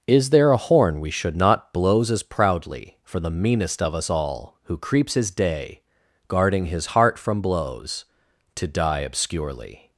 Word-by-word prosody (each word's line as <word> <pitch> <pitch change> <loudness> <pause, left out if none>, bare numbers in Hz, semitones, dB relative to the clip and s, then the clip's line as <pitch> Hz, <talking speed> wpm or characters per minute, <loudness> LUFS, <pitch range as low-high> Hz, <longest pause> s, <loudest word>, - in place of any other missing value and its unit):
Is 130 +2 +5
there 150 -1 +7
a 130 - +5
horn 140 - +3
we 75 0 -7
should - - -3
not - - +3
blows 100 +6 +2
as 105 -5 -1
proudly 95 -5 -2
For 90 - -7
the 85 -1 -5
meanest 100 +3 -1
of - - -1
us - - -4
all, 75 -4 -4
who - - -7
creeps 140 0 0
his 120 -6 0
day, 80 -5 -4 0.5
Guarding 95 0 +1
his 85 -2 -4
heart 115 0 +4
from 105 -2 -3
blows, 90 -4 -4 0.5
to - - -4
die 80 -2 -1
obscurely? 75 -2 -5
95 Hz, 170 wpm, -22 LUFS, 80-115 Hz, 0.5 s, there